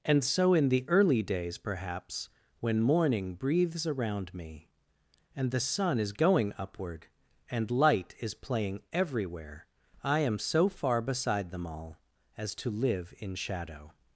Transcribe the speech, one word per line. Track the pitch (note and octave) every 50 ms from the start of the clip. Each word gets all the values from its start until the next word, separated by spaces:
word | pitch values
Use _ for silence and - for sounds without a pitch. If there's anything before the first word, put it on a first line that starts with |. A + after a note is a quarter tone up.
| _
'And | - D3 C#3+ B2+
so | - - - F#3 F#3 F#3
in | E3 C#3+ C3
the | B2+ B2+ B2+
early | C3+ F3 F#3+ G#3 F3+ C3 A2+
days | G2+ F#2 G2 F2+ F2 F2 F2
perhaps, | - - A2 G2 E2+ F#2 F#2 F2 F#2 _ - - - - - _ _ _ _ _ _
when | - A#2 A2 A2
morning | A2+ B2 D#3 F3 E3 C3+ B2 G2+ F#2+ F#2 F2+
breathes | F#2 B2+ C3+ D#3 F3 F3+ E3+ E3 E3 D3+
around | E3 C#3+ C3 A#2 G#2+ G#2 G2+ F#2+ F2 F2
me, | F2+ E2 D#2+ D#2+ D#2 - _ _ _ _ _ _ _ _ _ _ _ _ _ _
and | C#3+ C3+ B2+
the | B2+ B2+
sun | - - - - G3+ F3+ C#3+ A2+
is | G#2+ G2+
going | G#2 - - F3+ F#3+ C#3+ G#2+ G2+ -
upward, | - G2 - - - G2 F2 E2 D#2+ - _ _ _ _ _ _ _ _ -
and | B2+ A#2 A2+ G#2+
light | A#2+ B2+ D3 D#3 B2 G2 F2+ _ - -
is | - G#2+ -
playing | _ - - B2+ A2+ G#2 G2 F#2+ G2+ _ _
everywhere, | - F3 F#3 D#3+ C3+ A#2 G2 E2+ E2+ E2 D#2 D2 D2 D#2+ - _ _ _ _ _ - - -
I | C3+ D3 D#3
am | D#3 B2 G#2+ G#2
so | - - - D#3+ F3+ G3+
far | - - - C3 A#2+ A#2
beside | A#2 B2+ C3 - - A#2+ G#2+ G2+ F#2+ F2
them | F2+ F2+ F2
all | E2 D#2 D#2+ D#2+ D#2+ D#2+ _ _ _ _ _ _ _ _
as | - G#2+ G2+ -
to | - - B2
live | G#2 G#2+ B2 C3 G#2 F#2 F2 F2+ - -
in | G#2+ G2 F#2
shadow. | - - - G2 F2 E2+ D#2+ D#2 D2 D2+ D2+ _ _ _ _ _